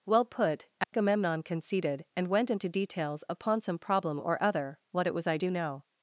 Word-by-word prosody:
"Well 225 +4 +6
put," 210 - 0
Agamemnon 200 -7 +2
conceded 165 -3 -2
and 180 +1 0
went 210 +7 +3
into 200 -5 0
details 170 -5 -2
upon 215 +6 0
some 185 -5 -3
problem 170 -5 0
or 170 +3 0
other, 155 -8 +1
what 180 0 +1
it 175 - +1
was 170 - -3
I 160 -1 +3
do 180 +4 0
know. 155 -6 -3
180 Hz, 190 wpm, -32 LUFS, 160-200 Hz, -, Well